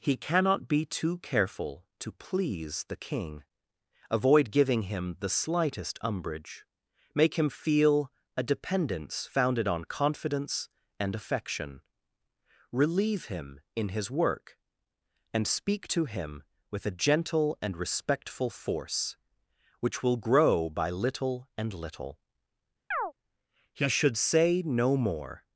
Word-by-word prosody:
He 140 -3 +1
cannot 185 +6 +3
be 150 0 +3
too 165 +3 -2
careful 95 - -1
to 110 - -6
please 90 - -3
the - - -6
king, 75 -1 -6 0.7
avoid 130 +4 +6
giving 125 -5 +3
him 90 -4 -4
the 100 -1 -3
slightest 160 - 0
umbrage, 90 -8 -5 0.5
make 155 +3 +4
him 150 -2 +3
feel 150 0 +3 0.3
a 125 - +1
dependence 140 - -2
founded 125 -5 +2
on 85 -2 -1
confidence 145 - -1 0.3
and 100 -1 -2
affection, 70 -9 -4 0.9
relieve 175 - +2
him 70 -9 -9 0.2
in 105 -3 -1
his 105 +3 -3
work, 165 +6 -1 0.8
and 110 -1 +1
speak 200 - 0
to 165 -3 +2
him 80 - -7 0.3
with 100 0 -6
a 100 - -2
gentle 150 - +2
and 100 -4 -4
respectful 90 - -2
force - - -3 0.6
which 120 - -1
will 125 -1 +2
grow 115 - +4
by 80 +2 -1
little 130 +5 -2
and 110 -2 -4
little. 80 -2 -10 1.5
He 140 -1 +1
should 140 -3 +4
say 165 +9 +5
no 130 -2 +2
more 85 - -3
125 Hz, 120 wpm, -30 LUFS, 95-150 Hz, 1.5 s, avoid